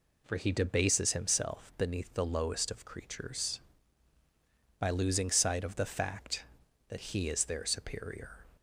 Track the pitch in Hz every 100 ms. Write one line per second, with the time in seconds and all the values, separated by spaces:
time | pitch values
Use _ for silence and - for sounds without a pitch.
0 | _ _ - 92 101 90 90 90 95 -
1 | 90 90 95 - - - - - 87 87
2 | - - 85 82 80 - - - - -
3 | - - - 131 - - - _ _ _
4 | _ _ _ _ _ _ _ _ 95 90
5 | 95 95 92 - 92 87 98 98 95 -
6 | 95 98 - - - - _ _ _ -
7 | - 107 82 76 - 80 - - - -
8 | - - - - - -